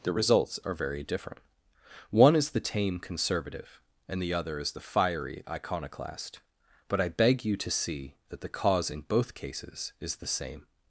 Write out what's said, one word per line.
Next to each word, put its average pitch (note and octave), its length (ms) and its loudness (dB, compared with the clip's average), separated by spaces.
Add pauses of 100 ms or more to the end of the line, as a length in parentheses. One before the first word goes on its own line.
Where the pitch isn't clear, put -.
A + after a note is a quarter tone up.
The F2 100 0
results A2 520 4
are - 80 -2
very D2 300 -4
different: - 380 -6 (680)
one B2+ 260 10
is D3+ 140 2
the - 180 -4
tame G2+ 300 0
conservative - 840 -4 (260)
and F2+ 120 -4
the F2 140 -2
other D#2+ 240 -2
is D2 140 -4
the - 160 -14
fiery D#2 600 0
iconoclast; - 920 -8 (480)
but G2 120 0
I F2+ 80 2
beg A#2 380 2
you G#2+ 120 2
to - 120 -6
see C#2 460 -4 (140)
that - 120 -12
the - 80 -8
cause F#2 400 2
in D2+ 120 -8
both A#2 340 0
cases - 640 -10
is E2 160 -6
the - 100 -14
same. - 400 -6 (240)